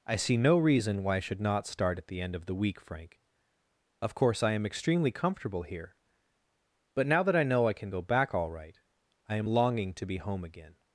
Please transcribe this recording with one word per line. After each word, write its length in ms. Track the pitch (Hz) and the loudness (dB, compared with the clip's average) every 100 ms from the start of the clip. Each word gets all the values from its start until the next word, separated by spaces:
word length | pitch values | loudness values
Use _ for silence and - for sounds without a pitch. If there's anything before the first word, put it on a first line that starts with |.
"I 100 | - | -2
see 220 | 110 - 120 | -2 2 4
no 200 | 131 175 | 6 6
reason 460 | 160 131 107 98 | 6 4 2 -2
why 140 | 95 95 | 0 0
I 20 | |
should 220 | - 98 | -2 -2
not 260 | 104 104 - | 0 0 -2
start 300 | - 92 90 | -2 -2 -2
at 100 | - | -6
the 140 | 92 | -6
end 140 | 90 | -4
of 100 | 87 | -6
the 100 | 85 | -4
week, 240 | 95 104 - | 0 0 -2
Frank. 400 | - 82 82 _ _ _ _ _ _ _ _ _ | -12 -14 -14 _ _ _ _ _ _ _ _ _
Of 140 | 110 | -6
course, 260 | - 127 107 | 0 0 2
I 100 | 110 | 0
am 120 | 107 | 0
extremely 460 | 104 - - 175 147 | -4 -2 0 2 0
comfortable 520 | - 175 190 113 92 | 0 -4 -2 -6 -6
here; 340 | 85 85 82 _ _ _ _ _ _ _ _ _ _ | -6 -10 -12 _ _ _ _ _ _ _ _ _ _
but 120 | - 139 | -2 2
now 160 | 165 | 2
that 120 | 185 | 4
I 80 | 175 | 2
know 240 | 139 123 117 | 4 4 4
I 60 | |
can 180 | 104 101 | 0 -6
go 120 | 95 | -6
back 320 | 90 120 135 | 0 2 2
all 180 | 95 82 | 0 -2
right 280 | 80 80 _ _ _ _ _ - | -8 -14 _ _ _ _ _ -6
I 80 | |
am 140 | 107 110 | -2 0
longing 460 | 117 123 117 95 | 2 2 0 -4
to 120 | - 95 | -6 -6
be 120 | 92 | -6
home 260 | 98 95 | -4 -6
again. 320 | 85 87 78 _ _ | -8 -16 -20 _ _